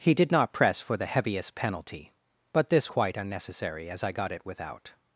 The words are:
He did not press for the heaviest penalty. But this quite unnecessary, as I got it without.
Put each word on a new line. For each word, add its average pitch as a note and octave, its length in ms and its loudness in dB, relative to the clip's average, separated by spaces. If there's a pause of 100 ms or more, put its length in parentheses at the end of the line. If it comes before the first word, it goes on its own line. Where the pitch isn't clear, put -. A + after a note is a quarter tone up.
He D#3+ 120 6
did E3+ 160 4
not D3 200 4
press G#2 300 4
for A2+ 160 -2
the F#2+ 80 -2
heaviest G2+ 480 -2
penalty. E2+ 580 -6 (420)
But D#3 180 2
this D#3+ 200 4
quite G#2 320 -2
unnecessary, F2+ 720 -6
as F2+ 140 -6
I G2 80 -2
got F#2 200 -4
it E2+ 140 -10
without. F2 460 -12 (240)